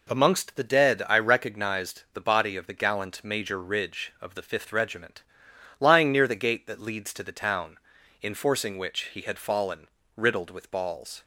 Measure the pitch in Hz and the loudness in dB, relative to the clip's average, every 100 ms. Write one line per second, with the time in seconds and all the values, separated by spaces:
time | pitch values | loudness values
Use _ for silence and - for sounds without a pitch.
0 | - 123 147 185 - - 117 135 139 101 | -4 4 4 4 -4 -8 2 4 4 2
1 | 101 110 110 123 120 107 101 95 90 - | 2 2 6 4 2 -4 -2 -2 -6 -12
2 | _ 101 92 110 107 92 87 98 104 104 | _ -6 2 2 2 -4 -10 -2 0 0
3 | 95 - 104 107 95 98 90 104 90 - | -6 -10 -6 -6 -4 -6 -2 -2 -2 -8
4 | - _ 92 - - 110 - 107 110 90 | -12 _ -14 -14 -8 -8 -4 -2 -2 -6
5 | - - _ _ - - - _ 139 165 | -16 -20 _ _ -20 -20 -20 _ 6 6
6 | 151 139 131 104 120 117 - 104 110 110 | 6 4 2 2 -2 -2 -6 -10 -8 -8
7 | 101 - 95 85 107 95 82 87 _ _ | -8 -10 -12 -4 -2 -2 -4 -16 _ _
8 | _ _ 107 101 143 131 110 95 92 - | _ _ -10 -2 0 0 -2 -6 -6 -6
9 | - 101 107 95 - 104 98 82 76 _ | -8 -10 -8 -8 -2 0 0 -6 -14 _
10 | _ - 117 104 87 90 - 95 90 80 | _ 0 0 0 -8 -14 -6 -4 -4 -6
11 | - - | -12 -16